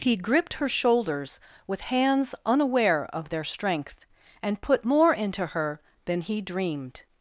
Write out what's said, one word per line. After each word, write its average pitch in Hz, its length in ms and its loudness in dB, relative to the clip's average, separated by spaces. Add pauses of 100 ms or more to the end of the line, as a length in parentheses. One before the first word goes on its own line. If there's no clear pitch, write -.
He 240 120 4
gripped 220 380 0
her 285 140 -2
shoulders 202 720 0 (280)
with - 240 -6
hands 269 420 2 (120)
unaware 240 680 2
of 160 160 -6
their 156 160 -4
strength, - 600 -4 (380)
and 208 180 -2
put - 240 2
more 302 300 4
into 196 320 -4
her 151 340 -4 (240)
than 175 160 -2
he 214 180 -4
dreamed. 175 640 -4 (200)